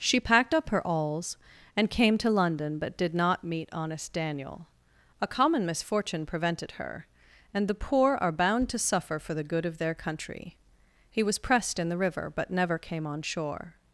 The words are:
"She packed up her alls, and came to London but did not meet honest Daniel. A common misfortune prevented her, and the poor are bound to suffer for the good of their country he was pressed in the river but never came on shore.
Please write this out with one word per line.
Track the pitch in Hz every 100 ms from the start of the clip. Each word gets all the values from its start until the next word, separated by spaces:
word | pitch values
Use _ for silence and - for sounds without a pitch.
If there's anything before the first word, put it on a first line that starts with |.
"She | - 254
packed | - 233 254
up | 320 -
her | 202 -
alls, | 165 151 156 175 - - - - -
and | 214
came | - 226 220
to | 233
London | 208 175 156 151 151
but | 151 -
did | 175
not | 170 175 185
meet | 170 165 -
honest | 165 160 160 -
Daniel. | 175 160 143 135 - 165 _ _ _ _ _
A | 202
common | - 285 320 170
misfortune | 165 - 214 196 165
prevented | 156 165 170 170 -
her, | - 62 58 - _ _ - _
and | 202 202
the |
poor | 208 - 269 269
are | 277 180
bound | 160 180 226 254
to | 226
suffer | - 190 - 156
for | -
the | 156
good | 151 165 170
of | 160
their | 165
country | 160 - 156 - - 175 _ _ _ _ _ _
he | -
was | 208 214
pressed | - 247 - -
in | 170
the | 175
river | 190 - 160
but | 156 -
never | 185 180 165
came | - 165 156
on | 147
shore. | 151 - 151 - 170 _ _